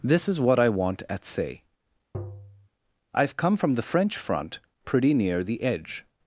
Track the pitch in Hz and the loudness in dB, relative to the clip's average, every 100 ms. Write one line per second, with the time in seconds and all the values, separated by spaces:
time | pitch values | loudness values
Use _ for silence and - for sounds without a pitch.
0 | 127 170 - 175 123 123 120 98 92 95 | 2 2 2 2 4 4 4 2 0 -2
1 | - 98 - - 73 64 _ _ _ _ | -6 -6 -4 -4 -4 -8 _ _ _ _
2 | _ 101 101 98 - - _ _ _ _ | _ -10 -10 -14 -20 -20 _ _ _ _
3 | _ - 135 - 170 202 165 120 - 170 | _ -2 -2 0 0 2 2 0 0 0
4 | 202 - - 82 73 - _ _ - 131 | 0 -2 -4 -4 -4 -14 _ _ -2 2
5 | 135 143 95 90 92 117 127 90 80 - | 4 4 2 0 -2 -2 -2 -4 -8 -14
6 | _ _ | _ _